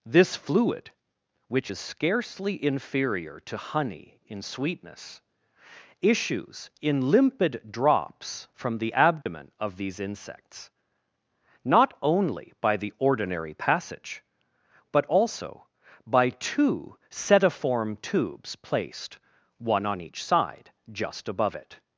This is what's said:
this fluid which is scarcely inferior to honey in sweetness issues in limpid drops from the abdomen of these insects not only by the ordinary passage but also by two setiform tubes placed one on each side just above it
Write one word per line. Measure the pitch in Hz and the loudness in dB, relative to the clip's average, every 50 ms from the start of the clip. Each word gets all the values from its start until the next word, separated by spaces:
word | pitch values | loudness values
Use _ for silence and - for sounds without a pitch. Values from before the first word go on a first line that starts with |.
| _ | _
this | 117 120 170 185 - - | 6 6 6 6 6 2
fluid | - - - 147 208 240 180 - - _ - _ _ _ _ _ _ _ _ _ _ _ | -10 -4 0 2 2 2 2 -2 -4 _ -18 _ _ _ _ _ _ _ _ _ _ _
which | _ 117 131 - - | _ -2 -2 -2 -2
is | 98 | -10
scarcely | - - - - _ 151 160 202 240 226 - - - 190 208 196 - - | -8 -10 -14 -6 _ 0 0 0 0 -2 -6 -12 -6 -6 -6 -4 -2 -2
inferior | 147 135 135 - - - 135 135 127 104 90 82 76 73 76 | -2 -2 -2 -6 -4 -2 0 0 0 -2 -4 -6 -8 -14 -16
to | _ - 117 | _ -10 -10
honey | 104 - - - 156 147 117 85 76 - - _ _ _ | -10 -8 -4 -2 -2 -2 -2 -6 -10 -16 -20 _ _ _
in | _ 110 98 | _ -12 -12
sweetness | 98 - - - 135 170 180 - - 82 78 - - - - - _ _ _ _ _ _ _ _ - - - - - - _ _ | -10 -10 -8 -4 -4 -4 -4 -6 -12 -20 -18 -18 -18 -18 -20 -20 _ _ _ _ _ _ _ _ -20 -20 -20 -20 -20 -20 _ _
issues | - 208 233 - - - 135 98 - - - - - - _ _ | 2 2 4 2 0 -4 -4 -4 -6 -10 -16 -18 -18 -20 _ _
in | - 151 143 139 127 135 | -2 0 2 2 2 6
limpid | 170 254 269 262 - - 190 156 120 - - 107 | 6 6 6 4 4 2 0 0 0 -4 -12 -10
drops | 101 117 131 151 135 98 73 - - _ - - - - - _ _ | -6 2 4 4 4 4 2 -4 -12 _ -14 -14 -14 -14 -16 _ _
from | - - 123 113 | -6 -4 -4 -2
the | 110 113 113 - | -2 -4 -2 4
abdomen | 127 143 170 165 156 - 98 85 76 71 71 _ _ | 4 4 4 4 0 -6 -8 -8 -8 -14 -18 _ _
of | 107 104 90 | -6 -6 -6
these | 92 101 98 90 98 | -6 -6 -6 -4 -6
insects | 98 98 104 98 - - 67 - _ _ - - - - _ _ _ _ _ _ _ _ _ _ _ _ _ _ _ _ _ _ _ | -6 -6 -6 -10 -12 -16 -16 -16 _ _ -20 -20 -20 -20 _ _ _ _ _ _ _ _ _ _ _ _ _ _ _ _ _ _ _
not | 123 156 220 262 269 - _ | 4 6 6 6 4 0 _
only | - 147 165 196 202 151 98 78 - - _ _ | 0 2 2 2 2 0 -2 -6 -10 -16 _ _
by | - 107 107 | 0 2 2
the | 98 104 107 - | 2 -2 -6 -4
ordinary | _ 135 135 135 110 104 92 90 85 82 78 73 | _ 2 2 4 2 0 -2 -2 -4 -6 -8 -10
passage | - - - 147 175 - - - - _ - - - _ _ _ _ _ _ _ _ _ _ _ _ _ _ - | -4 0 0 0 0 -2 -10 -16 -14 _ -14 -14 -14 _ _ _ _ _ _ _ _ _ _ _ _ _ _ 2
but | 147 143 | 2 2
also | - 156 190 226 226 - - - 73 - - _ _ _ _ _ - - _ _ | 4 2 2 2 2 -2 -10 -10 -12 -12 -16 _ _ _ _ _ -20 -20 _ _
by | 110 120 127 127 131 | 2 2 4 4 2
two | - _ - - - - 294 277 123 85 - - - _ _ _ | 0 _ -8 -4 0 2 2 2 2 -2 -6 -12 -18 _ _ _
setiform | - - - - 202 196 196 175 - - - 135 123 117 110 107 107 - | -14 -12 2 4 4 6 6 2 0 0 -2 0 0 0 0 -2 -6 -8
tubes | - - - 185 123 85 71 - - - - | -8 -2 0 0 0 0 -4 -10 -14 -16 -16
placed | _ - - 151 120 90 64 - - - - - _ _ _ _ _ _ _ _ | _ -8 -4 -4 -2 -2 -4 -10 -14 -14 -14 -16 _ _ _ _ _ _ _ _
one | _ 120 113 107 98 101 | _ 0 2 2 2 2
on | 104 101 90 | 0 -2 -4
each | 85 76 - - - | -6 -12 -12 -12 0
side | - 202 170 113 73 60 - _ - _ _ _ - | 2 2 2 2 0 -6 -16 _ -20 _ _ _ -16
just | 107 95 107 - - - - | -6 -6 -6 -6 -6 -10 -10
above | - 98 95 110 98 82 | -8 -2 0 0 0 -2
it | 76 67 _ - - _ _ _ | -6 -14 _ -20 -20 _ _ _